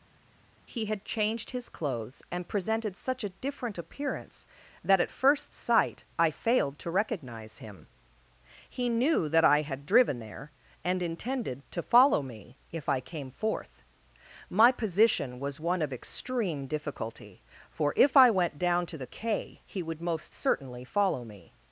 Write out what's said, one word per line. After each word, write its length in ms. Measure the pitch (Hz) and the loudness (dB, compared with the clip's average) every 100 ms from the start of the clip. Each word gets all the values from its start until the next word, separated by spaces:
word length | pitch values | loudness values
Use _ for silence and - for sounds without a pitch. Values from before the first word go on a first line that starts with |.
| _ _ _ _ _ _ - | _ _ _ _ _ _ -8
He 160 | 233 | -4
had 180 | 208 208 | -2 -4
changed 460 | - 220 214 226 - | -4 -2 -2 -2 -4
his 220 | 247 - | -6 -6
clothes, 500 | - 147 120 110 - - | -4 -2 -2 -4 -10 -6
and 160 | 180 175 | -6 -2
presented 480 | 202 185 226 214 | -2 0 -2 -2
such 300 | 190 - 254 | -4 -4 -4
a 60 | 196 | -4
different 480 | - 269 - 240 196 | -4 -6 -4 -6 -6
appearance 640 | - - 285 151 - - - - - - | -10 -6 -4 -4 -6 -12 -14 -20 -20 -10
that 160 | 165 190 | 2 2
at 200 | 156 - | 2 4
first 340 | 262 294 - | 4 4 -2
sight 500 | - - 233 131 - - - | -6 2 2 2 -6 -10 0
I 100 | 165 | 0
failed 480 | - 226 247 143 147 | 2 2 2 2 -2
to 120 | 170 | -2
recognize 680 | 175 214 180 127 113 107 - | -2 0 -4 -6 -8 -8 -8
him. 300 | 113 95 - _ _ _ _ _ - - - | -8 -10 -16 _ _ _ _ _ -20 -20 -12
He 220 | - 247 | -4 0
knew 380 | 233 277 285 156 | 2 2 2 4
that 160 | 160 | 4
I 180 | 156 147 | 6 4
had 240 | 147 139 143 | 0 -6 4
driven 320 | 220 202 123 | 4 4 0
there, 340 | 110 87 147 _ _ - | -4 -8 -10 _ _ -8
and 160 | 180 185 | -2 0
intended 600 | 175 165 247 269 160 127 - | -2 -4 -4 -2 -2 -6 -6
to 100 | - | -6
follow 400 | - 240 277 196 | 4 6 6 4
me 380 | 135 113 92 - _ | -2 -8 -14 -20 _
if 160 | 165 151 | -6 0
I 140 | 135 | 0
came 300 | - 160 131 | -2 -8 -8
forth. 520 | - 220 175 - - _ _ _ _ - - - | -4 -2 -2 -6 -20 _ _ _ _ -20 -20 -6
My 200 | 180 240 | 4 4
position 680 | 254 214 170 220 - 131 123 | 4 -2 4 4 4 -4 -2
was 200 | 139 139 | -4 -2
one 220 | 165 180 | -2 0
of 100 | 147 | -2
extreme 760 | 131 - - - 254 196 147 135 | -4 -6 -6 -4 -2 0 -2 -2
difficulty, 760 | 147 - - 113 - 107 95 _ - - | -2 -4 -4 -6 -6 -14 -16 _ -20 -20
for 240 | - 147 190 | -2 0 4
if 180 | 277 | 6
I 140 | 277 254 | 8 6
went 300 | 190 175 143 | 4 0 0
down 260 | 175 175 175 | 0 0 -2
to 60 | 147 | -6
the 100 | 131 | -8
quay 540 | - 226 190 101 - | -6 -2 -2 -4 -14
he 160 | - 196 | -8 -6
would 220 | 160 160 | -4 -4
most 320 | 170 165 - | -2 -2 -4
certainly 500 | - 277 226 135 123 | -4 0 0 -4 -8
follow 400 | 127 202 196 139 | -4 0 0 0
me. 300 | 117 101 82 _ _ | -6 -10 -16 _ _